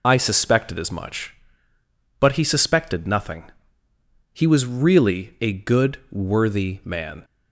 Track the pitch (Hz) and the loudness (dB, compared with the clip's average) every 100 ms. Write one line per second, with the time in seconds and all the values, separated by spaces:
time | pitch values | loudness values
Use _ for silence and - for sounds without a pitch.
0 | 123 127 - 107 - 113 - 85 82 90 | 2 2 2 0 2 0 0 -8 -6 -8
1 | - - - _ _ _ _ _ _ _ | -10 -12 -14 _ _ _ _ _ _ _
2 | _ _ 135 135 151 143 - 160 - 87 | _ _ 2 2 0 0 2 0 0 -6
3 | 82 101 - 80 - _ _ _ _ _ | -2 -4 -4 -14 -16 _ _ _ _ _
4 | _ _ _ - 160 151 123 123 156 185 | _ _ _ -2 2 2 0 0 4 6
5 | 110 92 95 _ 113 95 104 123 135 139 | 4 0 -10 _ -4 -4 0 2 2 -4
6 | _ 101 95 107 110 101 95 95 87 87 | _ -6 0 0 0 0 -4 -6 -8 -8
7 | 80 76 - _ _ | -8 -14 -20 _ _